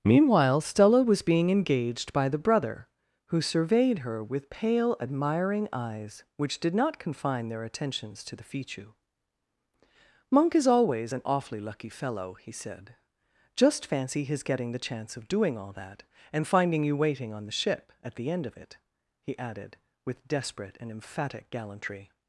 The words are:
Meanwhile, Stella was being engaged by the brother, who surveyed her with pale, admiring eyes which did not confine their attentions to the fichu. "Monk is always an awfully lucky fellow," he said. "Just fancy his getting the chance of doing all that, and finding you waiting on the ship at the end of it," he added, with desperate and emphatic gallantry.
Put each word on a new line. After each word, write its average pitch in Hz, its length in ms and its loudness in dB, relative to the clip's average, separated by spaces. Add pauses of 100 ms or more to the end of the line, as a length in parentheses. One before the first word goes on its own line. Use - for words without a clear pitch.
Meanwhile, 170 580 6
Stella 220 420 6
was 214 180 4
being 170 300 2
engaged 131 600 0
by 135 160 2
the 143 120 -2
brother, 151 480 0 (400)
who 170 120 0
surveyed 208 600 2
her 113 240 -6
with 135 260 -6
pale, 233 500 0
admiring 160 720 -2
eyes 110 520 -8 (140)
which 147 220 -4
did 170 140 0
not 277 240 0
confine 131 520 -4
their 113 140 -8
attentions 113 640 -8
to - 100 -12
the 107 80 -18
fichu. 120 500 -12 (1400)
"Monk 311 240 6
is 302 100 4
always 160 480 4
an 127 140 -4
awfully 131 340 -2
lucky 107 300 -10
fellow," 95 460 -8
he - 160 -18
said. 95 440 -14 (600)
"Just 294 300 4
fancy 143 380 -2
his 139 180 -4
getting 120 300 -4
the 120 140 -8
chance 110 320 -10
of 110 100 -16
doing 185 300 0
all 98 160 -12
that, 98 300 -16 (280)
and 156 160 -2
finding 175 360 4
you 147 120 2
waiting 135 380 -2
on 107 100 -10
the 104 160 -6
ship - 320 -4 (100)
at - 140 -10
the 127 160 -4
end 175 140 -4
of 104 100 -10
it," - 220 -20 (440)
he - 160 -8
added, 104 380 -10 (300)
with 127 240 -8
desperate 120 500 -4
and 117 100 -10
emphatic 113 600 -8
gallantry. 101 600 -10 (180)